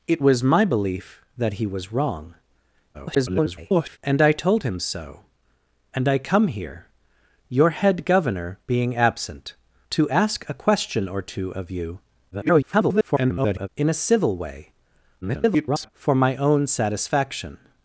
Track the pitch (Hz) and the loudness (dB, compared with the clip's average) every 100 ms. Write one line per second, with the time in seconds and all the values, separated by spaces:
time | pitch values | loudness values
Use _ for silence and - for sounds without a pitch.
0 | - 165 139 127 131 165 214 117 101 92 | -2 2 4 4 4 4 4 2 0 -4
1 | - - _ - 113 101 107 95 92 113 | -8 -20 _ -4 -4 -2 -4 -4 -4 -4
2 | 147 82 78 - _ _ _ _ _ - | -2 -4 -12 -20 _ _ _ _ _ -16
3 | - 143 127 92 160 - - 180 - - | -2 -2 0 0 -2 -4 0 0 0 -8
4 | - 139 151 151 175 214 120 90 - 85 | -2 4 4 4 2 0 0 -4 -6 -8
5 | 76 71 _ _ _ _ _ _ _ 131 | -12 -16 _ _ _ _ _ _ _ -2
6 | 131 139 131 196 208 107 78 85 _ _ | 0 0 2 2 2 -2 -10 -12 _ _
7 | _ _ _ _ _ 127 165 156 202 175 | _ _ _ _ _ 4 4 4 0 0
8 | - 185 151 92 85 95 - 123 123 120 | 2 2 2 -4 -6 -10 -2 0 0 2
9 | 117 - - 71 - - _ _ _ - | 2 2 -12 -12 -16 -20 _ _ _ 0
10 | 151 147 208 - - 139 - 208 - 113 | 2 2 0 -2 -8 -2 0 0 0 -4
11 | 95 98 - - 95 92 87 92 85 90 | -2 -6 -6 -6 -6 -6 -8 -6 -6 -10
12 | _ _ _ 95 - 165 - 202 175 208 | _ _ _ -6 2 2 4 2 2 0
13 | - 139 131 90 110 95 98 - 147 160 | 0 0 0 2 0 -2 -6 -2 -2 -2
14 | - 226 143 90 78 69 - _ _ _ | 2 2 2 -2 -8 -10 -20 _ _ _
15 | _ _ 95 123 226 170 147 143 - _ | _ _ -6 -2 0 0 0 -4 -4 _
16 | - 131 131 131 143 147 143 - 107 104 | 0 2 2 2 0 2 0 -2 -2 -2
17 | - 143 135 - 78 71 _ _ | -2 -2 -2 -8 -12 -14 _ _